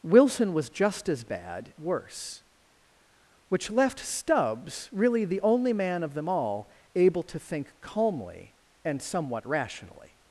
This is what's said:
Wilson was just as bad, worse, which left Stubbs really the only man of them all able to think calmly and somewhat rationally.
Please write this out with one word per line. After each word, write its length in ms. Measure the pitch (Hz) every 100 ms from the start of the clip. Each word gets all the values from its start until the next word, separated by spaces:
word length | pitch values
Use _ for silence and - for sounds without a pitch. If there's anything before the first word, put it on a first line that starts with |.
Wilson 500 | 160 220 277 - 214
was 160 | 160 143
just 380 | - 202 190 -
as 160 | 139
bad, 500 | 113 92 90 87 147 -
worse, 640 | 156 160 - - - - _ _ _ _ _ _ _ _ _ _ _
which 200 | 185 -
left 300 | 220 262 -
Stubbs 880 | - - - 302 123 113 180 - -
really 340 | 190 240 233 196
the 160 | 190
only 320 | 202 247 247
man 300 | 214 185 175
of 100 | 160
them 140 | 143 160
all 420 | 185 113 101 107 - _ 180
able 280 | 185 175
to 140 | - 156
think 360 | - 156 135 _
calmly 720 | - 208 226 156 90 85 92 _ _ _
and 180 | 160 139
somewhat 440 | - 180 143 113 120
rationally. 680 | 151 117 - 87 - - _ _